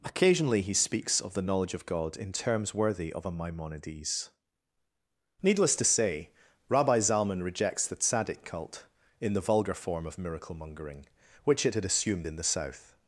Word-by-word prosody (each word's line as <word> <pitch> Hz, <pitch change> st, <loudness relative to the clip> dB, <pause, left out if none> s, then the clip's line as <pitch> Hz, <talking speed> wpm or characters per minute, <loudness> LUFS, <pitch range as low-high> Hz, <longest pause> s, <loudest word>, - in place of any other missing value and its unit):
Occasionally 160 Hz, -, +4 dB
he 100 Hz, +1 st, -5 dB
speaks 95 Hz, 0 st, +3 dB
of -, -, -11 dB
the 100 Hz, -, -2 dB
knowledge 95 Hz, -1 st, -1 dB
of 90 Hz, -, -8 dB
God 80 Hz, -1 st, -4 dB
in 100 Hz, -4 st, -10 dB
terms 110 Hz, -1 st, -1 dB
worthy 100 Hz, -6 st, -1 dB
of -, -, -9 dB
a 95 Hz, -, -4 dB
Maimonides. 80 Hz, -3 st, -6 dB, 1.1 s
Needless 195 Hz, -6 st, +5 dB
to -, -, -2 dB
say, -, -, +3 dB, 0.4 s
Rabbi 135 Hz, -1 st, +5 dB
Zalman 105 Hz, -4 st, +2 dB
rejects 90 Hz, 0 st, -1 dB
the -, -, -9 dB
Tzaddik -, -, 0 dB
cult -, -, -11 dB, 0.3 s
in 110 Hz, -3 st, -2 dB
the 100 Hz, -, 0 dB
vulgar 110 Hz, -3 st, +1 dB
form 85 Hz, -2 st, -6 dB
of 80 Hz, -, -12 dB
miracle 85 Hz, -1 st, -9 dB
mongering, 75 Hz, -3 st, -13 dB, 0.4 s
which 145 Hz, -1 st, +3 dB
it -, -, +2 dB
had 110 Hz, -3 st, -2 dB
assumed 95 Hz, -3 st, +1 dB
in 80 Hz, -1 st, -8 dB
the 85 Hz, -, -9 dB
South. -, -, -2 dB
95 Hz, 170 wpm, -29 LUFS, 80-110 Hz, 1.1 s, Needless